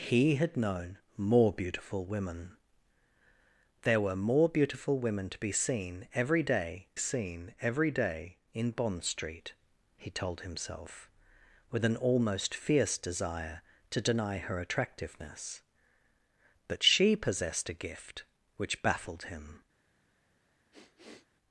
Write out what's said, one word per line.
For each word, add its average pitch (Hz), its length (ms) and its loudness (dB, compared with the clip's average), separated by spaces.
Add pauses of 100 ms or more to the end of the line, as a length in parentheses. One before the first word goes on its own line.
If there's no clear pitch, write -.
He 135 280 6
had 165 220 0
known 95 400 -2 (180)
more 107 380 6
beautiful 92 520 -6
women. 90 520 -6 (1300)
There 113 180 4
were 95 140 0
more 123 340 4
beautiful 143 500 0
women 104 300 -2
to - 80 -10
be 104 160 -4
seen 95 600 -2
every 151 300 2
day 92 540 -2
seen 87 640 -4
every 135 320 2
day 90 480 -2 (140)
in 113 180 0
Bond 107 320 -2
Street, - 500 -6 (420)
he - 140 -12
told 90 320 -4
himself, 85 680 -10 (600)
with 113 160 0
an 113 120 4
almost 120 580 2
fierce 135 420 2
desire 85 640 -4 (300)
to 123 100 0
deny 107 360 0
her 92 240 -4
attractiveness, - 1000 -6 (1080)
but - 140 -4
she 214 340 8
possessed 90 520 -2
a 87 40 -6
gift - 500 -10 (340)
which - 260 -4
baffled 87 400 0
him. 76 400 -12 (1900)